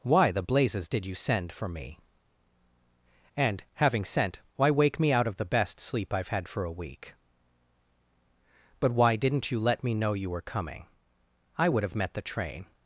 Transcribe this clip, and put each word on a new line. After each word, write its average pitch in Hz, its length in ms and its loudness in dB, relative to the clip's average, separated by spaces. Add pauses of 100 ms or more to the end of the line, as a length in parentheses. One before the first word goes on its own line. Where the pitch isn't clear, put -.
"Why 139 280 4
the 95 100 0
blazes 117 460 2
did 104 180 -2
you 95 80 -6
send 90 380 -2
for - 160 -8
me? 80 320 -10 (1400)
And, 113 260 0 (120)
having 123 280 2
sent, - 360 0 (160)
why 139 160 4
wake 147 280 2
me 156 120 4
out 120 160 4
of 104 100 -6
the 107 80 -2
best 110 340 0
sleep - 340 -4
I've 95 160 -2
had 95 180 -4
for - 160 -4
a 85 80 -4
week?" 80 420 -12 (1700)
"But 131 120 4
why 120 240 4
didn't 131 360 0
you 117 80 -2
let 113 240 2
me 120 100 0
know 107 200 0
you 98 160 -4
were 87 120 -4
coming? - 460 -8 (720)
I 175 120 2
would 117 140 2
have 95 120 -6
met 98 200 -2
the 104 60 -6
train." 85 440 -8 (200)